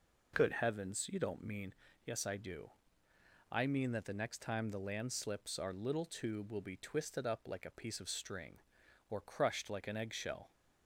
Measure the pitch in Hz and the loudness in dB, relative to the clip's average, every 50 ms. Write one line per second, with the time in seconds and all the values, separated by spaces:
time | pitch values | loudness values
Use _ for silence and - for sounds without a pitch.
0 | _ _ _ _ _ _ - - 139 107 - - 120 117 107 104 98 95 110 - | _ _ _ _ _ _ 6 8 8 8 8 4 2 2 2 0 -4 -2 -2 -2
1 | - - 196 190 135 101 87 - - 110 104 104 98 95 - - - - - _ | -2 -2 0 0 0 0 0 -4 -4 -4 -4 -4 -6 -8 -10 -14 -20 -20 -20 _
2 | _ - 117 - - 101 101 101 107 92 90 76 - - - _ _ _ _ _ | _ -4 -4 -2 -2 -2 -2 -2 -4 -6 -6 -6 -8 -12 -16 _ _ _ _ _
3 | _ _ - - - - - - - _ - 113 127 139 139 135 131 127 117 110 | _ _ -20 -20 -20 -20 -20 -20 -10 _ 2 2 4 4 4 4 4 4 2 0
4 | - - 98 101 107 - - - - - 113 110 110 110 101 98 95 101 101 107 | 0 -2 -2 0 -2 -2 -2 -6 -2 0 2 2 2 0 0 -2 0 0 0 0
5 | 117 127 - - - 110 104 - - - - - 87 95 92 95 107 127 147 156 | 0 0 -2 -2 -2 -2 -2 -2 -4 -6 -2 -2 -2 -2 -2 0 0 0 0 0
6 | 165 - - - - 113 107 104 101 104 113 101 92 95 92 - - - - 151 | -2 -4 -4 -2 0 0 0 0 -2 -2 -4 -2 -2 -4 -6 -6 -8 0 0 0
7 | 151 - - 147 127 120 113 - _ - - 92 - - - - - 113 - - | 0 0 -4 -2 0 0 0 0 _ -6 -6 -6 -6 -10 -10 -6 -4 -4 -4 -4
8 | 95 - - - - - 104 92 78 58 50 - - _ _ - - - - - | -4 -4 -4 -4 -4 -4 -6 -6 -6 -8 -14 -18 -20 _ _ -20 -20 -20 -20 -20
9 | _ _ 110 101 - - - - 147 120 - - - - 107 98 - 104 107 110 | _ _ -4 -4 -4 -6 4 6 6 6 6 2 -4 -2 -4 -2 -2 -2 0 0
10 | 113 113 - - - 87 65 - 95 - _ _ _ - _ _ _ | -2 -2 -4 -2 -2 -2 -2 -2 -6 -16 _ _ _ -20 _ _ _